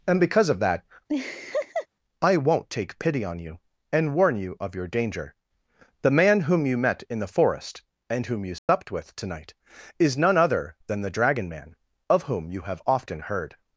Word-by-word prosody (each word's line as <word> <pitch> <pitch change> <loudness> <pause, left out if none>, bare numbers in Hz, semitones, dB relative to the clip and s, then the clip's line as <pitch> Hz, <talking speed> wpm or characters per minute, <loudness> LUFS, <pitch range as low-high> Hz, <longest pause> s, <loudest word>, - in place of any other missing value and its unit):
And 180 0 +4
because 185 +5 +5
of - - +1
that, - - +1 1.4
I 190 -1 +6
won't 155 +1 +2
take - - -6
pity 140 -9 0
on 85 -2 -7
you 85 +1 -13 0.3
and 155 -1 +2
warn 185 - +5
you 95 -2 -7
of 100 -1 -7
your 90 -1 -6
danger. 115 0 -4 0.7
The 135 - +4
man 195 +8 +7
whom 170 -1 +2
you 130 -2 +1
met 125 +1 +1
in 115 - -4
the 100 - -4
forest 95 - 0 0.3
and 120 +1 -2
whom 115 -5 -4
you 90 -1 -7
supped - - 0
with - - -8
to - - -7
night - - -10 0.5
is 145 -6 +4
none 175 +4 +5
other 165 +1 +3
than 105 -2 -3
the 100 -1 -4
dragon 115 0 +1
man 80 0 -14 0.3
of - - +5
whom 80 +2 -5
you 95 +1 -7
have 90 -2 -8
often 130 -12 0
heard. - - -6
120 Hz, 190 wpm, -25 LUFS, -, 1.4 s, man